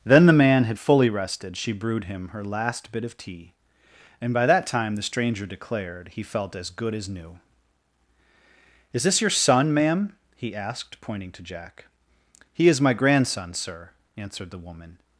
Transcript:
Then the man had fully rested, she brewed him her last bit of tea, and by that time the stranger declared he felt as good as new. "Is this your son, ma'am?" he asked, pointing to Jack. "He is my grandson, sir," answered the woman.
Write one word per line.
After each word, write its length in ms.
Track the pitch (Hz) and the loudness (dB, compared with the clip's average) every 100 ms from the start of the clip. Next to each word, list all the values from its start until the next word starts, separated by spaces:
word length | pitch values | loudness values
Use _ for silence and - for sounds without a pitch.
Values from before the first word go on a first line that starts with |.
Then 200 | 110 139 | 8 8
the 80 | 175 | 10
man 300 | 156 135 131 | 8 6 4
had 160 | 113 113 | 2 -2
fully 320 | - 143 123 | 2 4 4
rested, 480 | 101 95 - 95 90 | 0 -6 -8 -10 -8
she 160 | - | -6
brewed 320 | 104 113 113 | -4 -4 -4
him 240 | 92 98 92 | -6 -10 -10
her 160 | 104 | -10
last 480 | 101 104 117 117 - | -8 -4 -4 -6 -10
bit 100 | 117 | -8
of 140 | 117 - | -8 -12
tea, 360 | - 87 85 _ _ _ _ _ - _ | -16 -16 -18 _ _ _ _ _ -20 _
and 120 | 120 | -2
by 140 | 120 123 | 2 4
that 200 | 180 - | 4 2
time 280 | 123 110 | -4 -2
the 80 | 104 | -4
stranger 420 | - - 120 104 | -4 -2 -2 -4
declared 680 | 98 95 - 113 92 87 - | -8 -12 -8 -6 -6 -12 -14
he 120 | - | -12
felt 320 | 104 113 98 | -8 -8 -8
as 140 | 92 90 | -10 -12
good 260 | 90 117 | -8 -6
as 140 | 107 101 | -6 -10
new. 320 | 95 82 85 _ _ _ _ _ _ _ _ _ _ _ _ _ _ _ | -12 -14 -20 _ _ _ _ _ _ _ _ _ _ _ _ _ _ _
"Is 120 | 123 | -2
this 180 | 151 - | 0 0
your 80 | 214 | 0
son, 420 | - - 127 156 | 2 4 4 4
ma'am?" 400 | 147 156 170 202 _ _ _ | 2 2 0 -4 _ _ _
he 180 | 120 | -10
asked, 460 | 101 101 - - - | -8 -10 -10 -14 -14
pointing 320 | - 104 92 | -10 -10 -10
to 100 | - | -16
Jack. 440 | 85 85 92 - _ _ _ _ _ _ _ | -14 -14 -14 -20 _ _ _ _ _ _ _
"He 160 | - 170 | 2 4
is 140 | 135 | 6
my 100 | 139 | 2
grandson, 640 | 110 135 143 127 - 87 | 4 4 4 2 -4 -8
sir," 380 | 85 - 85 85 _ _ - | -10 -10 -12 -18 _ _ -14
answered 320 | 101 - 90 | -14 -12 -14
the 140 | 92 | -14
woman. 340 | 87 85 82 87 _ | -14 -16 -18 -20 _